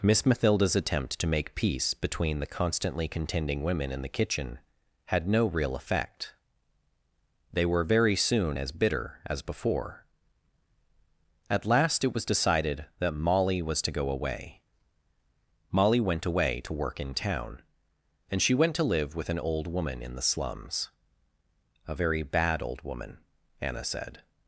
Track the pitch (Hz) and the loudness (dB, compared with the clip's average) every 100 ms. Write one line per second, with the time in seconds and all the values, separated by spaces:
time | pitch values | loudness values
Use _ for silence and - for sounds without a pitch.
0 | 202 214 131 120 110 104 98 101 - 78 | 6 4 4 4 6 6 4 4 2 -2
1 | 65 - 82 78 - - 107 65 - - | -2 -2 2 2 -2 -2 0 0 -2 -2
2 | - - 80 73 71 - 87 - 92 71 | -4 0 0 0 -4 -2 -2 0 -2 -2
3 | 82 82 78 85 76 71 78 85 67 67 | -2 -2 -2 0 0 0 0 0 -2 -4
4 | 67 - - - 65 58 _ _ _ _ | -4 -2 -2 -2 -6 -10 _ _ _ _
5 | - 92 85 110 113 80 71 65 - 87 | -2 -2 2 2 4 2 0 -2 -2 -2
6 | - _ - _ _ _ _ _ _ _ | -2 _ -16 _ _ _ _ _ _ _
7 | _ _ _ _ _ 87 85 87 80 113 | _ _ _ _ _ 0 4 4 4 4
8 | 113 98 - 120 85 71 67 87 - 67 | 4 2 2 2 2 0 -4 0 0 0
9 | 57 - - 71 - - 120 78 - - | -6 -12 -6 -6 -6 -4 0 0 -2 -12
10 | _ _ _ _ _ _ _ _ _ _ | _ _ _ _ _ _ _ _ _ _
11 | _ _ _ _ _ 101 104 120 156 - | _ _ _ _ _ -2 4 4 4 2
12 | 131 110 - 104 95 82 76 71 76 _ | 0 -2 0 0 4 2 2 -4 -8 _
13 | 87 76 82 95 95 92 80 78 - 76 | -2 0 2 2 2 0 0 -2 -2 -2
14 | 69 67 65 64 - - _ _ _ _ | -2 -2 -4 -4 -10 -18 _ _ _ _
15 | _ _ _ _ _ _ _ 92 104 120 | _ _ _ _ _ _ _ 2 4 4
16 | 101 82 90 87 71 60 - 76 69 - | 2 0 0 0 0 -2 -6 -4 -4 -4
17 | 69 - 104 76 57 55 _ _ _ _ | -8 -4 -4 -4 -6 -14 _ _ _ _
18 | _ _ _ 95 - 127 165 156 147 82 | _ _ _ -2 0 2 2 2 0 2
19 | 73 78 80 85 82 80 82 87 78 64 | 0 -4 -4 -2 -2 -4 -2 -4 -4 -6
20 | 62 64 - - 67 52 50 - - _ | -8 -4 -4 -2 -4 -6 -10 -8 -8 _
21 | _ _ _ _ _ _ _ _ - 76 | _ _ _ _ _ _ _ _ -10 -2
22 | 85 80 76 85 82 80 60 64 69 62 | 0 0 0 0 0 0 -4 -8 -8 -8
23 | 50 - _ _ _ _ 71 58 - - | -10 -14 _ _ _ _ -6 -6 -8 -8
24 | - - _ _ | -8 -14 _ _